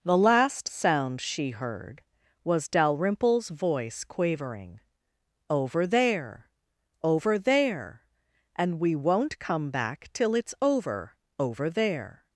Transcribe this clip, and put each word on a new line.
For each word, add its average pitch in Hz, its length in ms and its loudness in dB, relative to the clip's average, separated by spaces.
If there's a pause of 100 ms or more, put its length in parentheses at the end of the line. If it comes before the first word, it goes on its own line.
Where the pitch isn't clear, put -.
The 175 140 4
last 233 500 4
sound 139 540 0
she 139 300 -4
heard 113 500 -8 (420)
was 165 240 0
Dalrymple's 190 840 2
voice 143 540 -4
quavering: 127 760 -4 (720)
"Over 147 360 0
there! 190 640 -2 (540)
Over 160 340 2
there! 208 640 0 (540)
And 175 240 0
we 170 160 2
won't 180 420 0
come 156 320 -2
back 131 420 -4
till 220 220 0
it's 233 260 -4
over, 185 580 -2 (220)
over 139 300 -2
there." 165 560 -4 (100)